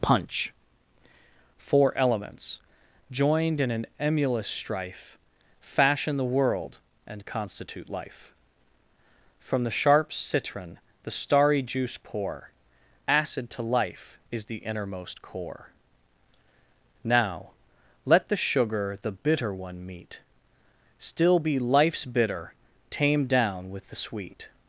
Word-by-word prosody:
PUNCH. - - +2 1.1
Four 140 -1 +4
elements, 120 -6 -1 0.5
joined 155 +3 +2
in 130 - +1
An 115 -1 -3
emulous 145 -8 +1
strife, 95 -1 -5 0.4
Fashion 145 +1 +3
the 130 - 0
world, 130 +1 0 0.3
and 105 -1 -12
Constitute 105 -3 -8
life. - - -10 1.1
From 130 -2 -1
the 120 - -1
sharp 150 +7 +5
citron 100 - -2 0.2
The - - -8
starry 145 0 +4
juice 130 0 -2
pour; 100 -2 -7 0.6
Acid 145 -4 +2
to - - -5
life 120 +2 -2
is 115 -3 -4
The 110 -1 -8
innermost 100 -4 -6
core. - - -11 1.3
Now, 115 -8 +2 0.6
let - - +5
the - - +1
sugar 110 -6 +1
The 110 - -3
bitter 120 0 0
one 90 -1 -10
meet; 90 -1 -13 0.8
Still 175 +1 +4
be 150 -4 0
life's 140 +5 +4
bitter 120 -4 -1 0.4
Tamed 145 -2 +2
down 105 -8 +1
with 95 0 -12
the - - -11
sweet! - - -5
125 Hz, 110 wpm, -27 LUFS, 105-145 Hz, 1.3 s, sharp